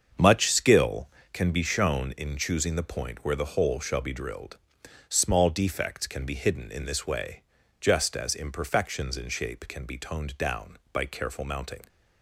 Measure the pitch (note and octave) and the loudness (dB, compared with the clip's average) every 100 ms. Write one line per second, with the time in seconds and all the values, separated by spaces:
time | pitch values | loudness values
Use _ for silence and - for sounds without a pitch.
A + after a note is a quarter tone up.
0 | _ - F#2 A2+ - - - G2 A#1+ G#1 | _ 6 8 8 4 2 8 8 6 -2
1 | - _ _ - F2+ F2 D#2+ - F#2 C#2 | -12 _ _ -2 0 0 0 0 2 0
2 | C2 C2 D2 C#2+ - E2 E2+ E2 E2 - | -4 -6 -6 -4 -2 0 0 -2 -4 -8
3 | B1+ A1 D2 C#2+ D2 - D#2 C2 - C2+ | -8 -8 -4 -2 -2 2 0 0 -4 -4
4 | C2 C2 C2 G1+ - - _ _ - - | -4 -8 -8 -10 -14 -18 _ _ -20 -20
5 | _ - - F2+ F2 D#2+ F#2 - - - | _ 0 4 6 6 4 -2 0 -6 -4
6 | - C2+ C2 C#2 A2 C#2 A1 B1+ C2+ C#2+ | -8 -6 -6 0 0 0 -8 -8 -6 -4
7 | - B1+ G1+ - _ _ _ _ A2 E2+ | -4 -4 -6 -14 _ _ _ _ 2 4
8 | - A1+ B1 - D2+ C#2+ - A2 - - | 2 -4 -6 -4 -6 -6 0 0 0 -6
9 | C2+ B1+ A#1 - A1+ A#1+ - C#2+ B1+ C2 | -4 -6 -6 -6 -6 -8 -12 -10 -10 -10
10 | - D#2+ D2+ C2+ C#2 A1+ G1+ - _ C2 | -6 -6 -6 -4 -4 -4 -10 -20 _ -4
11 | C2 - B1+ - C2+ C#2 C2 - - _ | -4 -4 -6 -6 -6 -6 -6 -12 -16 _
12 | _ _ | _ _